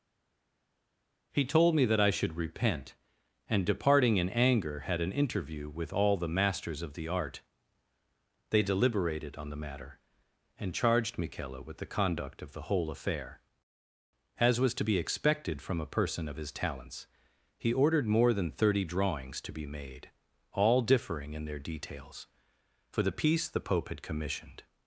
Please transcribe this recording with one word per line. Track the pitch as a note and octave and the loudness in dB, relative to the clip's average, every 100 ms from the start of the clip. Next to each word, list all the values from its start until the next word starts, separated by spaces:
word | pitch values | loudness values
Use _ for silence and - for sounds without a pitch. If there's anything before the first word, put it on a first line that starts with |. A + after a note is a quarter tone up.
| _ _ _ _ _ _ _ _ _ _ _ _ _ | _ _ _ _ _ _ _ _ _ _ _ _ _
He | - | -2
told | C3+ D#3 E3+ | 2 4 6
me | D#3+ | 4
that | A#2+ G#2+ | 4 4
I | G#2 | 4
should | - F2+ | 2 -2
repent, | E2 D#2+ - A#2+ D2+ C2+ - _ _ _ _ _ | 0 -4 0 0 0 -8 -20 _ _ _ _ _
and | G#2+ F#2 | 0 2
departing | F#2+ C#3+ C#3+ B2+ G2+ | 2 4 4 4 2
in | F2+ | 2
anger, | A#2 B2+ B2 D#2+ D2 | 2 2 2 0 -6
had | - E2+ | -4 0
an | E2+ | 0
interview | B2+ C#3+ G2+ C#2+ D2+ D2 | 0 0 -2 -4 -8 -6
with | D2+ D#2+ | -6 -4
all | G2 G#2 G2 | 2 2 2
the | E2+ | 0
masters | F2 G2+ - - D2+ | 2 2 0 -6 -6
of | D#2+ | -8
the | D2+ D#2+ | -6 -4
art; | F2+ D2+ - _ _ _ _ _ _ _ _ _ _ _ | -2 -2 -8 _ _ _ _ _ _ _ _ _ _ _
they | G#2+ | 2
deliberated | G2 F#2+ B2 A2 E2+ D#2 D2+ D2+ | 4 4 2 2 0 -2 -6 -8
on | D2 | -8
the | D2 | -6
matter, | D2 C2+ C#2 - _ _ _ _ _ _ | -8 -8 -12 -16 _ _ _ _ _ _
and | G2 | -6
charged | E2+ A#2+ A#2+ A2+ - | 0 2 4 0 -4
Michele | D#2+ - C#2 C2 | -4 -4 -8 -8
with | C2+ D#2 | -10 -10
the | - | -6
conduct | - F#2+ D#2+ C#2 - | 0 2 0 -4 -8
of | D2+ | -12
the | D2 | -10
whole | D2 G2 D#2+ | -2 0 0
affair. | D2+ - D#2 C2 C2+ _ _ _ _ _ _ _ _ _ - | -4 -4 -4 -6 -14 _ _ _ _ _ _ _ _ _ 2
As | A#2+ A#2 | 2 4
was | B2+ | 0
to | - | 0
be | G#2+ F#2+ | 2 2
expected | D#2+ - D3+ D3+ - C#2+ | 0 0 0 0 -4 -6
from | - F2 | -2 -2
a | D#2 | 0
person | - F2+ - D2+ | -2 -2 -2 -6
of | D2 | -6
his | D2+ | -8
talents, | - F2 C2+ B1+ - - _ _ _ _ _ | -4 -4 -4 -10 -16 -16 _ _ _ _ _
he | A#2 | 0
ordered | A#2+ D3+ D#3 A2+ | 4 4 2 2
more | G#2+ A#2+ | 4 4
than | G2+ E2+ | 4 -2
thirty | - G#2+ G2+ E2+ | 2 4 4 0
drawings | F2 G2 D2 C2+ - | 0 0 0 -6 -10
to | - | -8
be | - D2 | -8 -6
made, | D2 C2+ C2 - _ _ _ _ | -8 -10 -12 -18 _ _ _ _
all | - G#2+ B2+ | 2 4 4
differing | A2 B2+ - D#2 C#2+ | 4 2 2 -6 -4
in | D2+ | -6
their | D#2 D2 | -4 -6
details, | C#2+ D#2+ - C#2+ C2+ - - _ _ _ _ _ _ | -6 -6 -8 -12 -12 -16 -18 _ _ _ _ _ _
for | - | 0
the | F#2+ | 0
piece | - D3+ D#3+ - | 2 2 2 0
the | F#2 | -4
Pope | - F2+ - | 0 0 0
had | D#2 | -8
commissioned. | - D#2 D2 - C2+ - - _ | -4 -4 -4 -6 -10 -18 -20 _